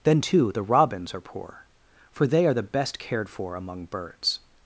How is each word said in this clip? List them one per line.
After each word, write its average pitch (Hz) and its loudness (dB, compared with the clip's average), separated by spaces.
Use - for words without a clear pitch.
Then, 156 6
too, 127 4
the 107 -4
robins 107 2
are 90 -12
poor, - -14
for - 0
they 160 2
are 147 4
the 117 0
best 135 -4
cared 107 -4
for 90 -8
among 90 -10
birds. - -4